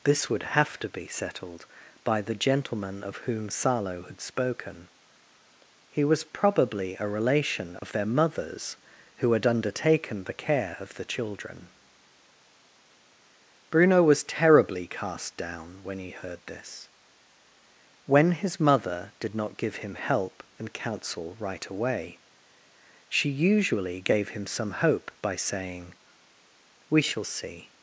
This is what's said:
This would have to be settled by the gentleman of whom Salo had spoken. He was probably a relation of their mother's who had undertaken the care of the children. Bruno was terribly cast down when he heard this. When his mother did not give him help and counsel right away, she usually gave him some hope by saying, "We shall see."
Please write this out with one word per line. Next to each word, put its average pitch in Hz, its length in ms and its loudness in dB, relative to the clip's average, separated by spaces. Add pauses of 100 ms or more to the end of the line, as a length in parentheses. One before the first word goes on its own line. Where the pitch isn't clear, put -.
This - 260 2
would 107 140 0
have - 360 0
to 104 100 -6
be 87 180 -10
settled 87 580 -10 (380)
by 110 180 2
the 107 140 -4
gentleman 104 680 0
of 98 140 -8
whom 110 320 -4
Salo 101 540 -2
had - 160 -16
spoken. 90 680 -6 (1000)
He 151 140 0
was 147 200 2
probably 110 760 0
a 104 100 -2
relation 107 680 0
of 101 180 -12
their 104 140 -2
mother's 120 720 -2 (420)
who 117 160 4
had 113 120 2
undertaken 117 800 2
the - 100 -8
care 107 460 -2
of 98 140 -12
the 95 100 -8
children. 92 640 -8 (2000)
Bruno 180 320 6
was 151 220 6
terribly 117 640 6
cast - 480 -8
down 87 460 -10
when 95 160 -8
he 92 140 -10
heard 90 340 -10
this. - 420 -16 (1160)
When 147 260 8
his 175 260 -4
mother 107 640 2
did 104 160 -4
not 110 220 -4
give 110 180 -4
him 98 200 -10
help 101 460 -2 (140)
and 113 160 -10
counsel 90 680 -8
right 95 260 -8
away, 98 540 -4 (880)
she - 200 0
usually 135 720 2
gave 104 280 2
him 101 180 -8
some 107 240 -4
hope 143 400 0 (100)
by 98 140 -4
saying, 90 600 -8 (960)
"We 151 140 6
shall 104 220 -4
see." - 480 -12 (100)